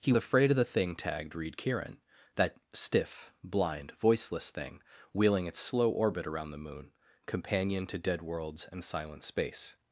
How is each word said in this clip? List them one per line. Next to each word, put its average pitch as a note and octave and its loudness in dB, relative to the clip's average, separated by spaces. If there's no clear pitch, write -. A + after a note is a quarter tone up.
He C#3 4
afraid C3+ 6
of C3+ 6
the B2 4
thing F2+ 0
tagged D#2 -6
Reed D#2+ -6
Kieran, - -4
that F2+ 2
stiff - 0
blind E2+ -2
voiceless A2 2
thing - -8
wheeling G2+ 4
its - -6
slow A#2+ 2
orbit F#2 0
around D#2 -6
the D2 -10
Moon, D2 -12
companion F#2+ -2
to F2+ -6
dead E2+ -2
worlds D#2+ -6
and F2+ -8
silent D2+ -8
space. - -4